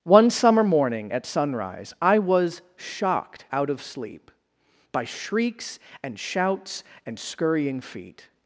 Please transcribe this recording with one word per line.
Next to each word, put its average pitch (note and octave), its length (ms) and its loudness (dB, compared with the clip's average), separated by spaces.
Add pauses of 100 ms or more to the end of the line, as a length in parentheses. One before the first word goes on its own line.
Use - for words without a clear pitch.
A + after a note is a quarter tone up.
One G#3+ 280 8
summer A3+ 320 4
morning B2 500 0
at B2 140 -4
sunrise G#2+ 760 -4
I G3 180 4
was F3+ 420 2 (160)
shocked - 720 -4
out C#3 200 -2
of C3 100 -4
sleep G2+ 500 -12 (640)
by B2 120 -2
shrieks - 760 -4 (240)
and B2 160 -10
shouts F#3+ 640 -4 (240)
and A2+ 120 -10
scurrying D3+ 640 -2
feet. - 480 -16 (160)